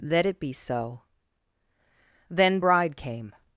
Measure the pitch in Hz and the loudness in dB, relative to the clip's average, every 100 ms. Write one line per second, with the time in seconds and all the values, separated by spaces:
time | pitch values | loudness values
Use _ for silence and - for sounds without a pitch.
0 | 147 165 190 180 147 127 - 123 117 123 | 0 0 0 -4 -6 -4 -2 -4 -6 -12
1 | _ _ _ _ _ _ _ _ _ _ | _ _ _ _ _ _ _ _ _ _
2 | _ _ _ 175 185 190 180 175 170 139 | _ _ _ 2 4 4 4 4 2 -4
3 | 131 117 107 - _ | -12 -12 -14 -18 _